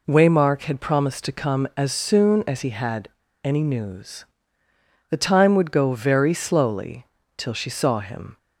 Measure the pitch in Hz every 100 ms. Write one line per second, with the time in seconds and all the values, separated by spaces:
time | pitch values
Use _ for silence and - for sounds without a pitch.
0 | - 147 165 160 143 139 - 135 - 147
1 | 139 - - - 147 135 135 - 139 -
2 | - 208 208 214 - 131 135 107 123 113
3 | 95 _ _ _ 139 147 156 127 104 92
4 | 107 - - _ _ _ _ _ _ _
5 | _ 156 - 190 196 196 165 147 135 123
6 | 131 135 143 170 - 165 123 101 80 82
7 | - _ _ - - 117 131 - 143 113
8 | 98 85 98 - _ _